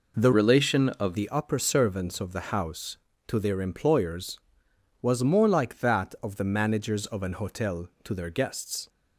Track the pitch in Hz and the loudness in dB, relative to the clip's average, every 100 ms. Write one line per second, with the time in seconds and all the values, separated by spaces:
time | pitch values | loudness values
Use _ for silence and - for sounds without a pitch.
0 | _ - 127 107 107 135 139 139 135 - | _ 2 4 6 6 6 4 2 2 0
1 | 101 90 104 143 - 139 - 147 113 95 | -2 -2 -4 -4 -2 -4 0 2 2 0
2 | 90 - 95 92 - 107 82 80 - - | -6 -6 -6 -6 -4 -4 -4 -8 -14 -16
3 | _ _ - 113 101 95 95 87 143 151 | _ _ -4 -2 0 0 -4 -2 2 2
4 | 85 85 - - _ _ _ _ _ _ | 0 -6 -10 -14 _ _ _ _ _ _
5 | 123 123 127 190 220 175 123 - 123 107 | -2 2 2 4 4 2 0 -2 0 2
6 | 95 - 104 101 98 104 107 110 107 104 | -2 -8 -10 -2 0 2 2 0 -2 -4
7 | 101 104 95 87 90 - 107 85 87 _ | -4 -6 -6 -6 -8 -4 -4 -4 -10 _
8 | - 92 85 82 131 - - - - _ | -8 -6 -4 -4 -4 -4 -10 -10 -12 _
9 | _ | _